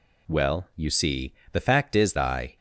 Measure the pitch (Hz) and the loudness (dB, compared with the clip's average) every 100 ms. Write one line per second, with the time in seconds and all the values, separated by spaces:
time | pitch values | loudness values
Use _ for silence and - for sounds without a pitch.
0 | _ _ - 80 69 78 - - 78 - | _ _ -4 0 0 -2 -6 -6 -4 0
1 | 80 67 65 _ - 90 - 131 - 104 | -2 -2 -8 _ -6 -4 2 0 2 2
2 | 104 73 65 65 64 _ | 2 2 -2 -2 -8 _